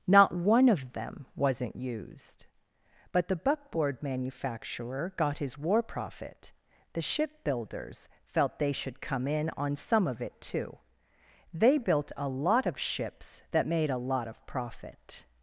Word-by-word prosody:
Not 200 -1 +9
one 220 +9 +7
of 135 - +1
them 140 - -7
wasn't 130 -4 0
used. 125 -4 -8 0.7
But 180 -1 +2
the 190 - +1
buckboard 165 - 0
manufacturer 130 +2 -4
got 145 0 +1
his 140 -2 -4
war 190 +11 +3
profit. 230 - -9 0.4
The 165 - -2
shipbuilders 160 - -3 0.2
felt - - +1
they 145 -1 +2
should 135 -2 -5
come 135 -2 -2
in 155 +2 0
on 145 0 -1
some 195 +7 +3
of 125 -3 -4
it, - - -7
too. - - -3 0.8
They 235 - +6
built 150 - +1
a 140 -1 -3
lot 175 - +3
of - - -2
ships - - -3
that - - +3
made 160 -2 +1
a 130 - 0
lot 125 -1 -1
of 115 - -13
profit. 120 -3 -8
145 Hz, 150 wpm, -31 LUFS, 130-185 Hz, 0.8 s, Not